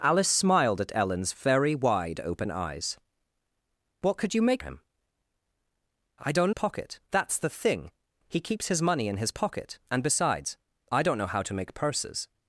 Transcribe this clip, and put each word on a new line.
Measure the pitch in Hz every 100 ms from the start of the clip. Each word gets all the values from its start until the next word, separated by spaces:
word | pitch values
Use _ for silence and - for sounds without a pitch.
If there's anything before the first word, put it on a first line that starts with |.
Alice | 143 175 190
smiled | - 190 185 127 98
at | 101
Ellen's | 107 98 90 92
very | - 135 131 147
wide | 147 123 101 85 78
open | 78 85 107
eyes. | 85 85 73 - - _ _ _ _ _ _ _ _ _ _
"What | 185 190
could | 208
you | 226
make | 233 254
him?" | 139 67 _ _ _ _ _ _ _ _ _ _ _ _ _ _
"I | 139
don't | 151 180
pocket | 214 208 - - - _
that's | 196 - -
the | 156
thing. | - 226 110 73 _ _ _ _
He | 170
keeps | - 220 -
his | 175
money | 170 165 107
in | 98
his | 110
pocket; | - 208 - - - _
and | 127
besides, | 139 - 165 85 71 - _ _ _
I | 131
don't | 156 120
know | 98
how | 107
to | 92
make | 95 92
purses." | - 147 139 - - - _